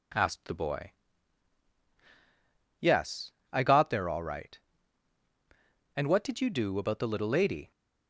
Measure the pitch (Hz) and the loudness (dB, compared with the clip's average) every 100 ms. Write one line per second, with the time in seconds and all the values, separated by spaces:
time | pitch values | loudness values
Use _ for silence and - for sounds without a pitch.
0 | _ 110 98 - - 87 78 71 - _ | _ 0 0 0 -10 -4 -4 -4 -10 _
1 | _ _ _ _ _ _ _ _ _ _ | _ _ _ _ _ _ _ _ _ _
2 | - - _ _ _ _ _ _ 165 113 | -20 -20 _ _ _ _ _ _ 2 2
3 | - - - _ _ 135 131 139 156 110 | 0 -12 -14 _ _ -2 4 4 4 -2
4 | 90 80 80 73 - - _ _ _ _ | -2 -4 -4 -8 -10 -20 _ _ _ _
5 | _ _ _ _ _ - _ _ _ - | _ _ _ _ _ -20 _ _ _ -4
6 | 143 190 240 233 254 147 101 95 98 107 | 2 2 0 -4 -2 0 -2 -2 -2 -2
7 | 120 104 104 143 190 80 - _ _ _ | -2 -2 0 2 0 -2 -10 _ _ _